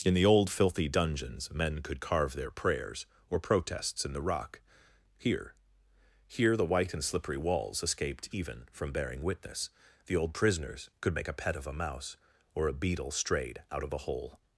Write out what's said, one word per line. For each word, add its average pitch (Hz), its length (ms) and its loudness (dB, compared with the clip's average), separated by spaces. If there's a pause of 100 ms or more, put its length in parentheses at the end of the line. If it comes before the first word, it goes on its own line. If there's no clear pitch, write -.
In 92 120 6
the 90 100 6
old 104 240 8
filthy 90 400 2
dungeons 69 640 -2
men 76 300 -2
could 69 160 -6
carve 73 340 0
their 65 160 -6
prayers 60 560 -2 (240)
or 87 100 2
protests - 640 0
in 69 100 -4
the 71 80 -4
rock. 80 400 -4 (580)
Here - 340 -2 (720)
Here 113 300 4
the 95 140 2
white 90 240 2
and 76 100 -4
slippery - 340 -2
walls 76 460 0
escaped - 480 -4
even 65 400 -6
from 73 220 -4
bearing 67 300 -4
witness. - 480 -6 (360)
The 90 80 -2
old 80 180 2
prisoners 85 560 0 (120)
could 98 140 2
make - 120 -4
a - 60 -4
pet 73 240 -2
of 69 100 -8
a 69 60 -6
mouse 73 420 -6 (400)
or 78 140 2
a 67 40 0
beetle 71 380 -2
strayed 67 520 -2 (100)
out 71 100 -2
of 73 100 -6
a 73 120 -6
hole. 64 340 -6 (180)